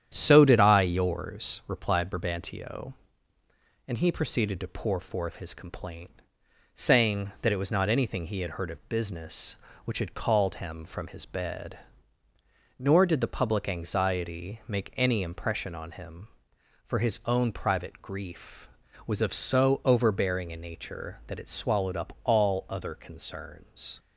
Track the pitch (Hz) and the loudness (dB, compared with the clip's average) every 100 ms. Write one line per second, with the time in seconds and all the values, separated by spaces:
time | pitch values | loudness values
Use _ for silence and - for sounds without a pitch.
0 | _ - - 147 143 113 104 101 92 90 | _ -2 8 10 10 8 8 8 4 0
1 | 92 82 85 101 - - - - - 87 | 0 -2 -8 -4 -4 -4 -6 -6 0 0
2 | 87 98 92 85 - 95 - - 135 - | 0 -4 -4 -4 -6 -8 -10 -10 -12 -16
3 | _ _ _ _ _ _ _ _ - 117 | _ _ _ _ _ _ _ _ -8 0
4 | 175 - - - 104 95 87 - 113 92 | 0 0 0 2 0 -2 -6 -4 -2 -2
5 | - 95 85 - 87 - 90 - 92 82 | -2 -4 -4 -6 -8 -8 -10 -10 -10 -10
6 | 85 - _ _ _ _ _ - - 123 | -16 -20 _ _ _ _ _ -2 4 4
7 | 113 101 98 - 113 98 98 101 95 127 | 4 0 -4 -2 -2 0 0 0 2 0
8 | 131 95 87 98 87 - 90 80 _ 113 | 0 -4 -6 -6 -6 -6 -8 -8 _ -4
9 | 104 85 80 - - - - - - - | -2 -6 -4 -2 -2 -4 -16 -12 -8 -4
10 | 101 - - 107 98 - 85 82 80 - | -4 -4 2 2 2 -2 -10 -10 -8 -8
11 | 85 - - 92 87 87 87 - - - | -8 -10 -8 -6 -6 -8 -10 -14 -20 -20
12 | _ _ _ _ _ _ _ - 131 165 | _ _ _ _ _ _ _ -4 4 6
13 | 185 151 - - 113 107 - 90 85 98 | 6 2 0 0 0 0 0 -6 -2 0
14 | 95 92 85 85 87 110 - 101 - - | 2 0 -4 -8 -10 -12 -4 -4 -4 -2
15 | 127 113 87 85 113 107 92 82 80 - | 0 0 -2 -4 -4 -4 -6 -8 -10 -12
16 | 85 82 104 _ _ _ _ _ _ 113 | -12 -14 -16 _ _ _ _ _ _ 0
17 | 113 - - 123 120 - 107 92 87 - | 0 0 0 0 0 -2 -2 -2 -4 -14
18 | - 98 95 - - - - - _ - | -10 -8 -8 -12 -18 -20 -20 -20 _ -14
19 | - 104 110 - - 131 135 135 135 123 | -4 -2 0 4 4 6 4 2 2 4
20 | 117 101 95 92 87 82 85 82 - 90 | 4 2 0 -2 -4 -8 -10 -10 -10 -10
21 | 87 98 - 95 - - - 107 95 87 | -10 -12 -10 -8 -2 0 2 0 0 -4
22 | - - - 110 104 95 - 95 85 76 | -6 -4 2 4 4 0 -4 -8 -8 -10
23 | - 80 - 80 76 76 - - - - | -14 -6 -4 -4 -12 -16 -14 -8 -8 -10
24 | _ | _